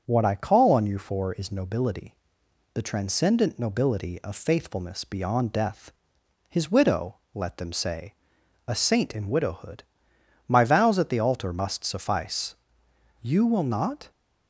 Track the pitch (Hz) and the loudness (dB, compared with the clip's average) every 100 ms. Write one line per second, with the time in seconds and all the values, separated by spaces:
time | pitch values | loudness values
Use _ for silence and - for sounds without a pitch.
0 | - 117 107 101 - 214 254 131 104 98 | 2 2 4 0 4 6 6 4 2 -2
1 | - 98 95 92 95 95 92 113 127 92 | -4 -4 -2 -4 -6 -6 -4 -2 -2 -4
2 | - _ _ _ _ _ _ - 214 208 | -12 _ _ _ _ _ _ -8 -4 -4
3 | 95 - 180 233 196 - 117 104 135 104 | -2 0 2 4 2 0 -4 0 0 0
4 | 87 87 101 - - 160 - 98 87 92 | -6 -8 -10 -6 0 -2 -2 -8 -6 -10
5 | - 98 92 120 117 107 107 - - _ | -8 -6 -2 -2 0 -2 -2 -6 -20 _
6 | _ _ _ _ _ 170 160 226 277 95 | _ _ _ _ _ -4 2 4 4 2
7 | 90 - _ 107 90 - 85 85 92 82 | -4 -12 _ -6 -6 -6 -6 -4 -4 -6
8 | 87 _ _ _ _ _ - 113 - 240 | -10 _ _ _ _ _ -6 0 2 2
9 | - 107 98 143 107 87 - - - _ | 0 -4 -2 -2 -2 -6 -14 -18 -20 _
10 | _ _ _ _ - 123 117 160 233 190 | _ _ _ _ 4 4 8 6 6 4
11 | 156 120 117 127 95 87 98 - - 95 | 0 0 0 0 -4 -4 -4 -4 -6 -6
12 | - 95 80 - - - _ _ _ _ | -2 -2 -2 -6 -6 -10 _ _ _ _
13 | _ _ 117 175 233 220 139 107 180 294 | _ _ -2 0 2 0 0 0 -2 -4
14 | - _ _ _ | -16 _ _ _